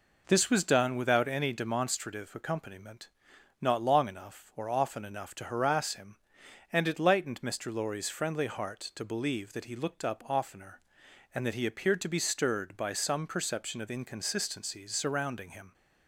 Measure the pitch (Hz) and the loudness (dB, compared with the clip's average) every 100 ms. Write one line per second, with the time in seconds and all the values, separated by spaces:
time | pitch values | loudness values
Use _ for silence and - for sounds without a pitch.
0 | _ _ - 190 - 226 - 131 127 127 | _ _ 4 4 6 2 6 6 6 2
1 | 123 120 123 135 143 120 113 117 127 - | 6 6 6 0 0 -2 -2 0 0 -2
2 | 117 104 101 113 - 160 - 95 104 113 | -4 -10 -10 -10 -4 -4 -6 -14 -16 -16
3 | - _ _ - _ _ 135 120 120 147 | -20 _ _ -20 _ _ 2 4 6 6
4 | 120 92 98 - - - 110 123 135 117 | 4 -6 -14 -16 -14 -8 -2 0 0 -2
5 | 104 101 98 - - 120 131 156 - - | -8 -10 -10 -12 -6 0 2 2 0 -8
6 | 98 107 _ _ - - - 170 160 156 | -12 -20 _ _ -20 -20 -2 0 0 4
7 | 165 196 151 117 123 - 123 113 110 104 | 6 6 2 -4 -4 -4 -4 -2 -2 -2
8 | - - 156 151 135 - 101 110 - - | -4 -2 -2 0 -2 -2 -6 -6 -12 -10
9 | 110 113 143 120 101 117 117 120 160 - | -4 -2 0 -2 -4 -10 -8 -6 -6 -2
10 | 120 110 - 135 - 101 95 - _ _ | -4 -4 -2 -2 -2 -12 -18 -20 _ _
11 | - - - - 123 110 117 - 185 196 | -20 -20 -8 -2 -2 0 -2 2 2 2
12 | 165 170 - - 135 104 92 98 104 98 | 0 0 0 2 2 2 -4 -4 -4 -2
13 | - 147 156 185 - 110 - 117 107 120 | 0 0 -2 -4 -2 -4 -6 -8 -6 -6
14 | 127 110 - 104 - - - 104 101 - | -6 -6 -4 -2 -4 -6 -8 -10 -6 -2
15 | 147 139 143 117 92 98 95 _ _ _ | 0 0 -2 -6 -10 -16 -18 _ _ _